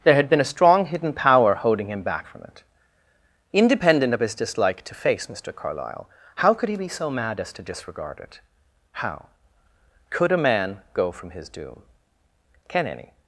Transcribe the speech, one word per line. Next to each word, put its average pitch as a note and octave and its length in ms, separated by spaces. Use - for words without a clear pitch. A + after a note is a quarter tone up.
There D3+ 120
had C#3 140
been D3 120
a C3+ 120
strong F3+ 340
hidden D#3+ 260
power B2 420
holding G#2+ 320
him G2+ 140
back F2 260
from - 180
it, - 200
independent F3 640
of A#2 80
his A2+ 140
dislike G2 480
to - 120
face - 340
Mister - 220
Carlyle; D2 580
how G3+ 160
could A3 160
he G#3 80
be F#3+ 100
so D#3+ 240
mad A2+ 300
as F2 120
to G2+ 100
disregard E2 580
it? - 180
How? E2+ 340
Could F3 220
a F#3 60
man G#2 400
go F2+ 180
from E2+ 200
his D#2+ 180
doom? C#2+ 340
Can F3 180
any? B1+ 240